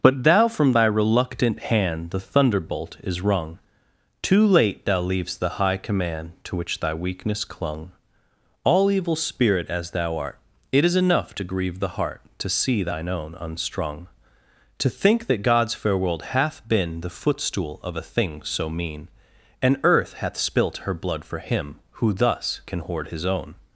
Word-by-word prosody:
But 130 Hz, -1 st, +6 dB
thou 200 Hz, +9 st, +8 dB
from 150 Hz, -, +3 dB
thy 115 Hz, -1 st, +6 dB
reluctant 110 Hz, +2 st, +2 dB
hand 85 Hz, -7 st, 0 dB
The 95 Hz, -, -3 dB
thunderbolt 105 Hz, -, +1 dB
is 90 Hz, -1 st, -3 dB
wrung; 90 Hz, -5 st, -1 dB, 0.6 s
Too 210 Hz, +3 st, +6 dB
late 170 Hz, -, +4 dB
thou 95 Hz, -2 st, +2 dB
leav'st 90 Hz, 0 st, -2 dB
the 90 Hz, +2 st, -3 dB
high 95 Hz, -1 st, +3 dB
command 85 Hz, -6 st, -3 dB
To -, -, -7 dB
which 85 Hz, 0 st, -3 dB
thy 80 Hz, -1 st, 0 dB
weakness 90 Hz, +5 st, -3 dB
clung; 80 Hz, +1 st, -8 dB, 0.7 s
All 190 Hz, +6 st, +5 dB
Evil 185 Hz, -4 st, +1 dB
Spirit 115 Hz, -, +1 dB
as 85 Hz, 0 st, -4 dB
thou 85 Hz, -2 st, -2 dB
art, 70 Hz, -2 st, -6 dB, 0.3 s
It 140 Hz, +4 st, +5 dB
is 175 Hz, +1 st, +3 dB
enough 180 Hz, -1 st, +3 dB
to 100 Hz, -, -4 dB
grieve 95 Hz, 0 st, -4 dB
the -, -, -4 dB
heart -, -, -3 dB, 0.2 s
To -, -, -3 dB
see 120 Hz, -7 st, +2 dB
thine 85 Hz, -1 st, -4 dB
own 80 Hz, -4 st, -5 dB
unstrung; 80 Hz, -1 st, -5 dB, 0.7 s
To 135 Hz, -, +2 dB
think 220 Hz, -, +3 dB
that 115 Hz, -, +1 dB
God's 120 Hz, +1 st, +3 dB
fair 105 Hz, -4 st, 0 dB
world 90 Hz, -4 st, -1 dB
hath 135 Hz, +4 st, 0 dB
been 85 Hz, -7 st, 0 dB
The 90 Hz, -, -6 dB
footstool 90 Hz, -, -2 dB
of 90 Hz, -2 st, -7 dB
a -, -, -4 dB
thing 80 Hz, -10 st, -2 dB
so 80 Hz, -, -2 dB
mean! 80 Hz, 0 st, -6 dB, 0.5 s
And 130 Hz, +1 st, +4 dB
Earth -, -, +5 dB
hath -, -, -5 dB
spilt -, -, 0 dB
her -, -, -1 dB
blood -, -, -5 dB
for -, -, -7 dB
him, 70 Hz, 0 st, -4 dB
Who 110 Hz, -3 st, +1 dB
thus 95 Hz, -, 0 dB
can 90 Hz, -3 st, -5 dB
hoard 80 Hz, -2 st, -5 dB
his 80 Hz, 0 st, -6 dB
own! 95 Hz, 0 st, -2 dB
95 Hz, 175 wpm, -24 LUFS, 85-120 Hz, 0.7 s, thou